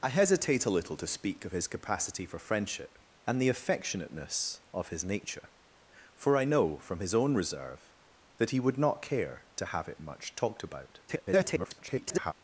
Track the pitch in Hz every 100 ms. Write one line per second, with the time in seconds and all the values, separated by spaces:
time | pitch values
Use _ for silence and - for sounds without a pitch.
0 | 131 151 196 185 - 131 113 90 - 78
1 | 82 - 98 92 87 90 - - - 101
2 | - - 90 82 - 107 101 - 73 -
3 | - - - 127 131 123 - 180 - 101
4 | 78 78 71 - - - - 87 85 82
5 | 92 101 - - - - - - - -
6 | - - 143 139 135 147 85 73 - 87
7 | 92 107 139 123 82 71 65 64 - -
8 | - - - - 113 131 127 127 147 -
9 | - 135 76 62 - - 92 87 - -
10 | 80 71 - - 117 - 87 69 67 -
11 | - - - 135 185 160 - - - 127
12 | - - - -